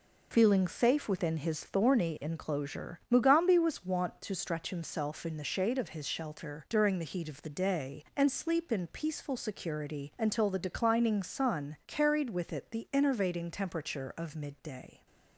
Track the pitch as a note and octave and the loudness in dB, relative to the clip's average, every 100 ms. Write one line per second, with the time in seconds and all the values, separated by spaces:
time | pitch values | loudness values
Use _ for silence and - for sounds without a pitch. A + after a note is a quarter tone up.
0 | _ _ _ A3+ A3 G3 F#3 - A#3 D4 | _ _ _ 6 6 6 2 2 2 4
1 | - F#3 D#3+ D#3+ D#3 D#3+ - G3 A#3 C4 | 0 0 0 0 -2 -4 -2 2 4 4
2 | E3+ D#3 D#3 E3 - D3 C#3+ - C3 - | 2 -2 -6 -6 -4 -4 -4 -6 -8 -12
3 | _ B3 C4 D4+ F4 F4 E4 - F3+ F3+ | _ 4 6 6 6 4 4 -2 -2 0
4 | F3+ - - F#3+ - E3 - F3 E3 F3+ | 0 -4 -8 -6 -4 -6 -4 -6 -6 -4
5 | D3 - E3+ D#3 C#3+ - F#3+ C4 G3+ D#3+ | -4 -4 -6 -6 -4 -2 0 -2 -4 -6
6 | C#3+ - D#3+ D3+ D3+ D3 - A3 G#3 F#3 | -6 -6 -8 -8 -10 -10 0 2 4 2
7 | D#3+ F3+ D#3 C#3 D3 C#3+ F#3 F3 C3+ D#3+ | -2 -4 -6 -8 -10 -2 0 0 -4 -10
8 | - - C#4 - - E4 - G3+ F3 - | -8 2 2 2 -2 -2 0 -2 -2 -4
9 | D#4 - - B3+ - - E3+ D3+ D3 D3+ | -4 -4 -4 -4 -4 -4 -4 -4 -4 -6
10 | C#3+ - A3 A3 G#3 F#3 F3 - A3+ A#3 | -8 -2 0 2 2 0 -4 0 2 4
11 | A#3 G#3 F#3 - C4+ D#3+ C#3+ D3+ - - | 4 2 -2 0 0 0 -4 -10 -10 2
12 | D4+ D4+ C4 F3+ E3+ D3 - A3+ - C#4 | 2 2 0 -2 -2 -6 -6 -8 -2 2
13 | C#4+ A#3+ F#3 E3+ E3+ - F#3+ E3 - D3 | 2 2 0 0 -4 -4 -2 -2 -4 -6
14 | C3+ - E3 D3+ C#3+ C#3+ D#3 C3 - - | -6 -6 -6 -6 -8 -8 -10 -10 -14 -20
15 | _ _ _ | _ _ _